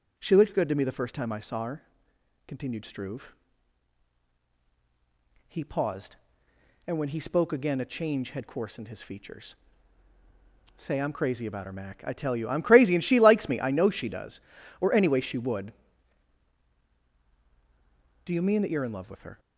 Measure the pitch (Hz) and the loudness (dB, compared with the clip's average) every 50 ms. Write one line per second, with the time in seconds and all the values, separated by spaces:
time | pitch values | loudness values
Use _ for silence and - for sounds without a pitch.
0 | _ _ _ _ - - 196 190 214 214 - 196 175 143 147 143 139 131 135 - | _ _ _ _ 2 6 8 8 8 6 4 0 0 2 2 0 0 0 -2 -4
1 | 127 120 - 139 127 117 110 107 107 - 120 113 113 117 139 160 _ _ _ _ | -6 -6 -4 -6 -6 -4 -6 -8 -8 -6 -6 -6 -4 -6 -8 -10 _ _ _ _
2 | _ _ _ _ _ _ _ _ _ - - - 147 131 117 110 104 - - - | _ _ _ _ _ _ _ _ _ -16 -12 -8 -6 -6 -6 -6 -10 -12 -10 -8
3 | 98 95 107 139 - - - _ _ _ _ _ _ _ _ _ _ _ _ _ | -8 -8 -8 -10 -12 -18 -20 _ _ _ _ _ _ _ _ _ _ _ _ _
4 | _ _ _ _ _ _ _ _ _ _ _ _ _ _ _ _ _ _ _ _ | _ _ _ _ _ _ _ _ _ _ _ _ _ _ _ _ _ _ _ _
5 | _ _ _ _ _ _ _ _ _ _ - 170 143 - - 170 135 107 95 98 | _ _ _ _ _ _ _ _ _ _ -10 -10 -8 -6 -4 -2 -2 -2 -4 -6
6 | - - - _ _ _ _ _ _ _ _ _ _ _ _ _ _ - 170 156 | -12 -16 -20 _ _ _ _ _ _ _ _ _ _ _ _ _ _ -6 -4 -4
7 | 151 139 143 160 - - - 175 165 160 160 135 131 151 139 131 123 - - - | -4 -4 -4 -6 -8 0 0 0 0 0 -2 -4 -2 -4 -2 -2 -4 -6 -8 -8
8 | 170 156 147 135 127 - - 143 123 - - 135 113 101 - - 110 107 110 - | -4 -4 -2 -4 -4 -4 -8 -10 -10 -8 -8 -8 -8 -8 -10 -14 -14 -14 -14 -16
9 | - - 98 98 - - - - - - - _ _ _ _ _ _ _ _ _ | -12 -14 -14 -14 -12 -16 -18 -16 -18 -20 -20 _ _ _ _ _ _ _ _ _
10 | _ _ _ _ _ - _ _ _ - _ _ _ - _ - - - 151 135 | _ _ _ _ _ -20 _ _ _ -20 _ _ _ -20 _ -16 -6 -4 -2 -2
11 | 139 147 147 - 156 131 123 110 117 107 98 101 95 98 95 98 98 98 95 - | -2 -4 -4 -2 -2 -2 -2 -2 -6 -6 -6 -8 -8 -8 -10 -10 -12 -12 -14 -10
12 | - - 127 - - 135 123 117 113 107 131 156 - - 220 254 262 180 175 170 | -10 -10 -8 -6 -4 -4 -2 -2 -2 -2 -4 -4 4 8 10 10 10 8 4 0
13 | 165 - 254 247 220 214 233 - - - 131 - - 135 135 151 180 214 - - | 2 4 4 8 10 8 8 8 2 -2 -2 0 0 0 2 4 4 4 2 0
14 | - 107 92 95 104 - - - _ _ - - - - - - 180 196 - 214 | -6 -6 -8 -8 -10 -12 -14 -18 _ _ -20 -20 -20 -20 -6 -2 0 2 4 4
15 | 196 160 135 131 131 - - 127 117 131 113 98 98 107 - _ _ _ _ _ | 4 4 4 2 0 -2 -6 -4 -4 -4 -4 -4 -6 -10 -16 _ _ _ _ _
16 | _ _ _ _ _ _ _ _ _ _ _ _ _ _ _ _ _ _ _ _ | _ _ _ _ _ _ _ _ _ _ _ _ _ _ _ _ _ _ _ _
17 | _ _ _ _ _ _ _ _ _ _ _ _ _ _ _ _ _ _ _ _ | _ _ _ _ _ _ _ _ _ _ _ _ _ _ _ _ _ _ _ _
18 | _ _ _ _ _ - 175 170 180 196 208 214 202 - 160 147 131 117 107 95 | _ _ _ _ _ -4 -4 -2 0 0 0 0 0 0 -2 -2 -2 -4 -6 -8
19 | 92 - 95 - - - 98 - _ _ _ | -10 -12 -16 -16 -14 -16 -16 -16 _ _ _